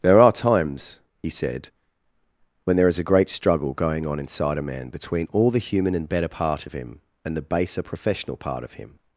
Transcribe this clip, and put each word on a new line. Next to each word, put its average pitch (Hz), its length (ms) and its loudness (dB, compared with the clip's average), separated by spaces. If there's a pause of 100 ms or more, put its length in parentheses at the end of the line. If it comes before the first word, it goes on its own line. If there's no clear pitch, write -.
"There 92 180 8
are 120 120 10
times," 90 680 -2 (220)
he 82 80 -6
said, 67 400 -6 (920)
"when 92 120 2
there 90 120 6
is 87 120 2
a 87 40 -4
great 95 280 4
struggle 76 440 0
going 80 320 -2
on 73 140 -4
inside 73 380 -4
a 76 40 -4
man 65 300 -8
between 82 420 -4
all 113 180 4
the 120 80 -2
human 95 360 0
and 80 140 -4
better 85 200 -2
part 78 380 -4
of - 60 -14
him 64 280 -12 (240)
and 82 120 -4
the 78 60 -4
baser 87 400 -2
professional - 540 -6
part 64 260 -8
of 60 120 -14
him. - 260 -18 (160)